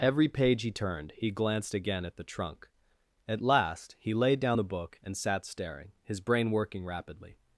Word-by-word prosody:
Every 135 +4 +6
page 125 -5 +4
he 115 - -1
turned 85 -7 -5
he 110 - -1
glanced 110 0 0
again 95 -2 -1
at 85 - -11
the - - -10
trunk. - - -7 0.6
At 110 -1 -1
last 135 +4 +3
he 110 0 -2
laid 130 +4 +5
down 125 -3 +3
the 110 - +3
book 90 -3 -7
and 95 +1 -7
sat 95 0 0
staring, 100 - -8
his 105 -3 -5
brain 115 +1 +3
working 105 -3 -1
rapidly. 90 -1 -10
110 Hz, 190 wpm, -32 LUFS, 95-120 Hz, 0.6 s, Every